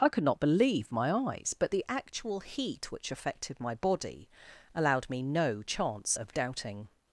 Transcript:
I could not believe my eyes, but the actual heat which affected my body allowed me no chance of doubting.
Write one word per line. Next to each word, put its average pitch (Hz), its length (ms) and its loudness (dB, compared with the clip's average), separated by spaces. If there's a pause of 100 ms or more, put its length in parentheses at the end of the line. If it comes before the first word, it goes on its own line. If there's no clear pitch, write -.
I 294 60 6
could 208 140 2
not 131 160 4
believe 170 520 4
my 123 200 2
eyes, - 460 -2
but - 120 2
the 196 180 0
actual 240 520 -6
heat - 520 -6
which - 200 -8
affected - 480 -6
my 120 160 -4
body 117 520 -2 (460)
allowed 139 360 2
me 127 120 -2
no 135 400 0
chance 110 560 -2
of 113 180 -6
doubting. 123 540 -6 (260)